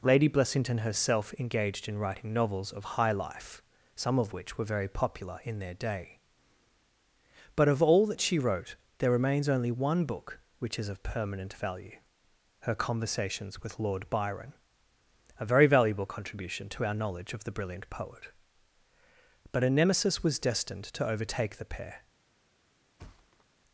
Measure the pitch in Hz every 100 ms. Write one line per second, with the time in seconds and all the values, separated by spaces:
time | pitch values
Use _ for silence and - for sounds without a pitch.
0 | 127 139 151 139 123 139 123 117 113 104
1 | - 113 104 - 120 113 104 - - 104
2 | 101 95 110 113 113 95 95 104 101 -
3 | 113 101 80 - - - _ _ _ -
4 | 123 131 107 92 - - 104 104 98 -
5 | 127 - 92 87 120 107 92 90 117 98
6 | 85 - _ _ _ _ _ _ _ _
7 | _ _ _ - - - 147 139 156 175
8 | 214 185 - 170 123 90 - - _ _
9 | 127 123 131 143 143 131 120 120 139 175
10 | 147 101 - - _ _ 117 - 104 98
11 | - 120 104 98 95 - 98 92 95 -
12 | _ _ _ _ _ _ - 110 - 117
13 | 110 - 98 - 98 - 110 - 107 95
14 | - 110 101 101 131 - _ _ _ _
15 | _ _ _ - 107 127 147 135 110 104
16 | 98 - 98 101 90 - 101 - 110 104
17 | 110 90 92 110 - 101 95 90 - -
18 | - - - _ _ _ _ _ _ _
19 | _ _ _ _ - 135 127 139 175 185
20 | 202 - 170 143 131 113 - 98 - -
21 | 120 107 110 - 110 - - - 85 -
22 | _ _ _ _ _ _ _ _ _ _
23 | - - _ _ _ _ _